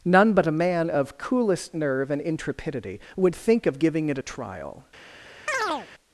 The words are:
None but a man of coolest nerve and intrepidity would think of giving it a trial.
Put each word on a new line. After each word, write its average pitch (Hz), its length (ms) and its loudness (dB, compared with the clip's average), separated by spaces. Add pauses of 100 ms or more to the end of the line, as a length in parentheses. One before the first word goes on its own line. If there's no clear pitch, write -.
None 190 280 6
but 180 140 4
a 160 40 0
man 165 380 0
of 143 300 -2
coolest 226 560 0
nerve 135 340 0
and 147 100 -2
intrepidity 143 800 -6 (160)
would 185 200 2
think 226 320 2
of 135 120 0
giving 156 300 2
it 139 100 -2
a 135 40 -4
trial. 95 680 -12 (1300)